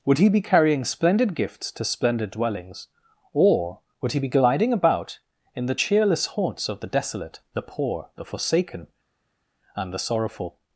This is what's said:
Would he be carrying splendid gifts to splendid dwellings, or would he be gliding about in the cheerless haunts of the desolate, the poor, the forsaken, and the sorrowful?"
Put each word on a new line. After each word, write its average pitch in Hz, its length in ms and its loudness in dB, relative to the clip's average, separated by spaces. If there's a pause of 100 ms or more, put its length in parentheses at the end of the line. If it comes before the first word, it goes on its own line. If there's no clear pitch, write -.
Would 139 140 4
he 196 120 6
be 202 120 4
carrying 156 420 4
splendid 190 520 0
gifts - 380 -6
to 147 120 -4
splendid 117 460 -2
dwellings, 101 560 -6 (460)
or 135 480 2 (200)
would 127 120 -4
he 147 60 0
be 131 100 -4
gliding 139 440 2
about 151 460 0 (360)
in 123 120 -4
the 127 80 -2
cheerless 202 540 2
haunts - 420 -4
of 104 100 -6
the 95 80 -8
desolate, 98 540 -6 (120)
the - 80 -2
poor, 110 540 -6
the - 100 -12
forsaken, - 640 -2 (880)
and 95 180 -4
the 92 60 -6
sorrowful?" 110 580 -4 (180)